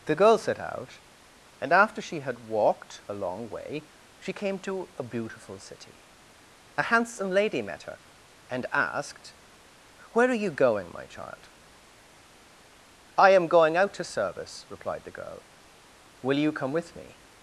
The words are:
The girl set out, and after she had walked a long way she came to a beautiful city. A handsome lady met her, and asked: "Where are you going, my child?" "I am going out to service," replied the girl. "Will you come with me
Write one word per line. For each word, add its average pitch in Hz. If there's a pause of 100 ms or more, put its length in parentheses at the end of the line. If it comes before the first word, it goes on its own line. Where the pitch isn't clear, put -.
The 156
girl 208
set -
out, - (600)
and 135
after 202
she 165
had 127
walked 113
a 104
long 101
way 131 (300)
she -
came 196
to 190
a 139
beautiful 113
city. - (680)
A 147
handsome 233
lady 190
met 92
her, - (500)
and 123
asked: 135 (760)
"Where 247
are 214
you 185
going, 110
my 67
child?" - (1600)
"I 190
am 185
going 160
out 202
to 131
service," -
replied 90
the 87
girl. 90 (800)
"Will 135
you 151
come 143
with 170
me 98 (220)